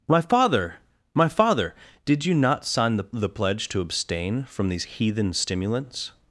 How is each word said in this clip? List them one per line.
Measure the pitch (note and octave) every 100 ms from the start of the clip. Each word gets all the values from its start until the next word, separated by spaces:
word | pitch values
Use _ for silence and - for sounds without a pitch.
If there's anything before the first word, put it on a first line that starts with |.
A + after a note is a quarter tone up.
| -
"My | E3
father! | E3 B3 B3+ A#2+ F2 - _ _ _
my | D3+ D#3+
father! | - A3 C3+ E2+ - - _
did | - D3
you | E3
not | E3 B2+ C#3+
sign | - - A#2 G#2+
the | G2
the | A#2 G2+
pledge | - F#2+ G#2+ -
to | G2+
abstain | E2+ - - E2+ F2+ A#2+
from | C3+ - G2
these | F2 - -
heathen | A2 G#2+ G2+
stimulants?" | E2+ - F#2 G2 A#2+ C#3 - - _ _